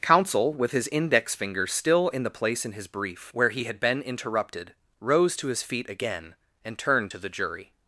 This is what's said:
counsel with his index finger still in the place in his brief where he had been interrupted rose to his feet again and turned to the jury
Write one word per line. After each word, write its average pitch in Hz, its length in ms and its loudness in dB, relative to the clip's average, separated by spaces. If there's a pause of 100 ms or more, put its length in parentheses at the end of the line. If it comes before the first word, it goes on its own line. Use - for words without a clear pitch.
counsel 156 520 4
with 123 180 0
his 123 160 0
index 151 480 2
finger 95 320 -4
still 175 420 2
in 131 140 -2
the 110 60 -2
place 113 360 -2
in 110 80 -8
his 101 140 -12
brief 98 460 -8
where 120 160 4
he 117 160 -4
had 113 140 -8
been 123 220 2
interrupted 110 720 -4 (260)
rose 165 380 4
to 147 100 -6
his 120 160 -2
feet 123 260 -6
again 95 460 -6 (300)
and 110 120 -10
turned 120 340 0
to 98 100 -10
the 95 100 -8
jury 90 440 -8 (140)